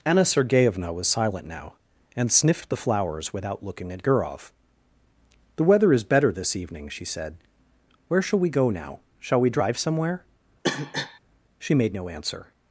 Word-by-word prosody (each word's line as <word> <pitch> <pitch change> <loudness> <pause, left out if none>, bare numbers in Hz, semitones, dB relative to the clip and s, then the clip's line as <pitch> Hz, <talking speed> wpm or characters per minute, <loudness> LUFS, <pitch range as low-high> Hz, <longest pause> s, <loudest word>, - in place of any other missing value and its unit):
Anna 170 +4 +5
Sergeyevna 125 - +3
was 85 +1 0
silent 105 -1 +1
now, - - -13 0.4
and 120 -1 -2
sniffed 165 +7 +5
the 130 - -3
flowers 100 -11 -3
without - - -7
looking 90 0 -10
at 90 0 -12
Gurov. 130 0 -1 1.1
"The 155 - +1
weather 205 +2 +6
is 120 -4 +3
better 135 +7 +4
this 95 +1 -1
evening," 75 -6 -10
she - - -11
said. 80 +1 -6 0.7
"Where 180 +3 +2
shall 205 +2 0
we 180 -1 +1
go 135 -4 +2
now? 80 -9 -8 0.2
Shall 130 - 0
we 125 0 +3
drive 120 0 -1
somewhere?" 165 +2 -2 1.3
She 160 - -1
made 115 -7 +2
no 90 -3 -8
answer. 75 -3 -8
120 Hz, 160 wpm, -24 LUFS, -, 1.3 s, weather